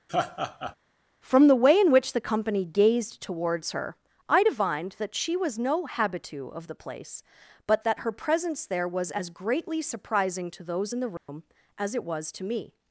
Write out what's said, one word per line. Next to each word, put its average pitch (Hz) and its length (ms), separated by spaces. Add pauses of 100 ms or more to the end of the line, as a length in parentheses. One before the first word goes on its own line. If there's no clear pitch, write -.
(1200)
From 277 240
the 277 80
way 269 240
in 359 140
which 254 200
the 226 80
company 214 440
gazed 208 560
towards 170 500
her, 135 240 (340)
I 370 140
divined 196 580
that 208 160
she - 220
was 320 220
no 285 280
habitue 175 640
of 165 180
the 156 80
place, - 480 (440)
but 214 180
that 220 160
her 226 120
presence 320 520
there 180 240
was 180 220
as 180 200
greatly 302 520
surprising 185 680
to - 120
those 190 300
in 247 80
the 247 80
room 160 340 (360)
as 202 160
it 226 100
was 156 280
to 180 120
me. 190 320 (140)